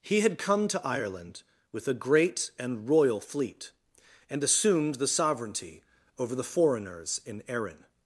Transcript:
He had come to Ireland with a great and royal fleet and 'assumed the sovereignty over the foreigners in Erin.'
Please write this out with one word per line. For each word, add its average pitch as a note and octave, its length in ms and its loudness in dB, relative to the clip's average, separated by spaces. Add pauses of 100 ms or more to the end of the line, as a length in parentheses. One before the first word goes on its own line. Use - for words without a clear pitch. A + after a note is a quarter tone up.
He G#3 200 2
had G#3 160 2
come G#3 320 2
to E3 160 -2
Ireland G2+ 580 -4 (280)
with - 160 -6
a C#3 60 0
great C#3 640 2
and B2 320 -6
royal C3+ 320 4
fleet - 500 -6 (580)
and C#3+ 140 -4
'assumed D3+ 520 4
the C3 120 -2
sovereignty A#2 760 -2 (340)
over B2 180 -4
the B2+ 80 -4
foreigners G#2 840 0
in G#2+ 220 -10
Erin.' A2 380 -6 (200)